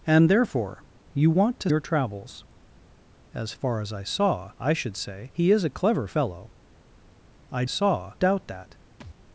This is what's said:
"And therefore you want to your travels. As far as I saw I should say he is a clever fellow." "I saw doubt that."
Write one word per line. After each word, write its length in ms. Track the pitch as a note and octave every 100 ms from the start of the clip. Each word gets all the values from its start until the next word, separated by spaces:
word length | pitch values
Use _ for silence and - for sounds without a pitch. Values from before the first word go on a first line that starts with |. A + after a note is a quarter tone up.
| -
"And 220 | D#3+ D#3+
therefore 540 | G#3 B3+ B2+ G2 G2 - - -
you 160 | C3+ D#3
want 300 | E3 G#3+ A#3+
to 100 | F3+
your 140 | D3+
travels. 640 | - D#3+ B2 G2+ G#2+ - - - - - - - - - -
As 180 | - A2
far 280 | - C3 A2+
as 120 | G#2
I 100 | G#2
saw 480 | G2+ - G3+ G2 F#2 -
I 140 | B2+
should 240 | D#3+ A2+ F#2+
say 340 | - F#2+ B2
he 160 | - E3+
is 140 | G#3+
a 60 | E3
clever 360 | - G3 G3
fellow." 460 | G2+ D#3 A#2+ F2 G#2 - _ - - - - - - - -
"I 140 | C3 B2+
saw 480 | - G3+ A#2 F2+ -
doubt 300 | F#3 G3 -
that." 300 | F#2 F2+ - - - - - -